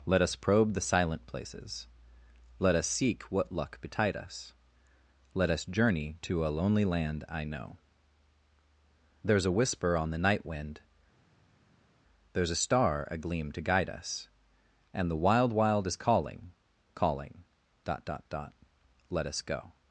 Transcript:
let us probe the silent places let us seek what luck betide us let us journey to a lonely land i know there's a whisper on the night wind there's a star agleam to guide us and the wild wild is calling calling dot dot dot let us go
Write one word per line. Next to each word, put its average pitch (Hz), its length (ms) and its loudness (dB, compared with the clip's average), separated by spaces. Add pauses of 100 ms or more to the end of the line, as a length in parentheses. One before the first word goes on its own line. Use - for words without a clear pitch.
let 90 180 6
us 85 120 0
probe 107 380 4
the 92 80 -2
silent 82 460 0
places - 580 -12 (720)
let 92 160 4
us 82 140 2
seek - 380 0
what - 260 -2
luck 78 300 -6
betide - 340 -2
us - 400 -14 (800)
let 90 160 2
us 80 120 0
journey 90 600 0
to 82 200 0
a 78 60 0
lonely 101 360 2
land 78 440 -2
i 82 140 -6
know 76 340 -8 (1500)
there's 101 220 4
a 95 60 4
whisper 90 440 0
on 80 140 0
the 80 80 -4
night 92 260 2
wind 76 380 -10 (1500)
there's 87 180 2
a 85 120 -2
star 92 480 2
agleam 82 420 -4
to 87 80 -8
guide 90 300 2
us - 380 -12 (680)
and 90 160 -2
the 80 120 -2
wild 117 300 4
wild 107 340 2
is 87 100 -4
calling 87 560 0 (420)
calling 76 500 -2 (400)
dot - 220 -6
dot - 240 -8
dot 73 240 -8 (560)
let 80 160 -2
us - 160 -8
go 69 300 -8 (180)